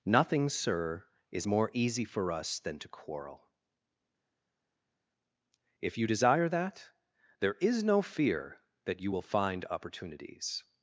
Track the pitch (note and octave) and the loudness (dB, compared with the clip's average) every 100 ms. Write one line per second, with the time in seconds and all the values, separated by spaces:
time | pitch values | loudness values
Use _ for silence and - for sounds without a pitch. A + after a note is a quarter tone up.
0 | - A#2+ D#3 D3+ C#3+ - - E2+ E2 E2+ | 6 4 6 2 0 0 -2 0 -2 -6
1 | - _ _ F#2 F#2+ G#2 A2 B2 A#2+ A2+ | -12 _ _ -4 0 2 2 0 0 0
2 | G#2+ A2 F2+ D#2+ D#2 - - D2+ - - | -4 -2 -2 -2 -4 -6 -6 -8 -12 -16
3 | - D2+ C#2+ C2+ _ _ _ _ _ _ | -10 -10 -10 -16 _ _ _ _ _ _
4 | _ _ _ _ _ _ _ _ _ _ | _ _ _ _ _ _ _ _ _ _
5 | _ _ _ _ _ _ _ _ F2+ - | _ _ _ _ _ _ _ _ -6 -2
6 | A2+ G#2+ B2 D3 E3+ E3+ F#3 - - _ | 0 4 6 6 2 0 -4 -8 -20 _
7 | _ _ _ _ G2 - G3 A#3+ G#3+ G3+ | _ _ _ _ -2 2 0 2 4 2
8 | F#3+ - C3+ D#2+ C#2 - _ _ - F2+ | 2 0 2 2 -6 -16 _ _ -6 -4
9 | F#2+ F#2+ - G#2 G2 F#2 - E2+ F2 - | -2 -2 0 0 0 -2 -4 -6 -6 -12
10 | F2+ D2 D2 - - - - _ | -12 -12 -16 -12 -10 -10 -12 _